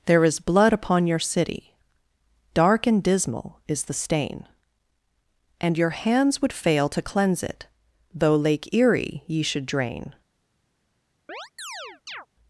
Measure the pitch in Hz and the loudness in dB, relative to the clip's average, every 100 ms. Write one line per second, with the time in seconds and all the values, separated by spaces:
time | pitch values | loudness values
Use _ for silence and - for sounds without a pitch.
0 | - 170 165 - - 180 220 214 - 180 | 4 4 4 0 0 4 4 2 0 0
1 | 170 165 - 180 165 - _ _ _ _ | 2 0 -2 -2 -2 -6 _ _ _ _
2 | _ _ _ _ _ - 175 220 247 214 | _ _ _ _ _ 2 4 4 2 2
3 | 180 190 - 113 - - - 151 - 143 | 2 0 -2 -6 -10 -18 -8 -6 -6 -8
4 | - 156 131 - - _ _ _ _ _ | -2 -2 -2 -10 -18 _ _ _ _ _
5 | _ _ _ _ _ _ 175 165 165 160 | _ _ _ _ _ _ -2 2 0 0
6 | 220 247 277 - 277 - 170 151 143 - | 0 2 2 2 -4 0 0 2 2 -2
7 | - 202 196 175 - - - _ _ _ | -2 0 0 0 -4 -12 -20 _ _ _
8 | _ 151 160 151 151 151 - 214 247 196 | _ 0 2 4 2 0 0 2 4 2
9 | - 147 - 160 151 147 131 143 120 - | -2 -10 -6 -4 -4 -6 -4 -4 -4 -8
10 | - - _ _ _ _ _ _ _ _ | -14 -18 _ _ _ _ _ _ _ _
11 | _ _ - 339 807 - 1077 784 508 311 | _ _ -20 -18 -18 -18 -16 -14 -16 -18
12 | - - 571 _ | -18 -18 -20 _